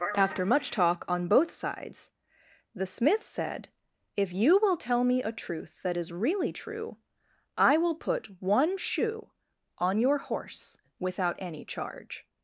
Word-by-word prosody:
After 195 -2 +2
much 285 +8 +2
talk 175 -3 +2
on 175 0 -1
both 275 - +5
sides, - - -3 0.6
the 190 -3 -3
Smith 285 - +3
said, - - -1 0.5
"If 200 -3 0
you 290 - +5
will 380 -5 +3
tell 245 -2 +1
me 250 0 +2
a 220 - -2
truth 170 -7 -8
that 175 -1 -1
is 170 0 -4
really 250 - 0
true, 445 +1 -8 0.6
I 290 - +6
will 335 0 +1
put 200 - -4
one 265 - +3
shoe 445 +3 -1 0.5
on 185 +4 +1
your 270 +5 +4
horse - - -5 0.2
without 185 -1 -1
any 170 -5 -8
charge." - - -8
225 Hz, 150 wpm, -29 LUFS, -, 0.6 s, I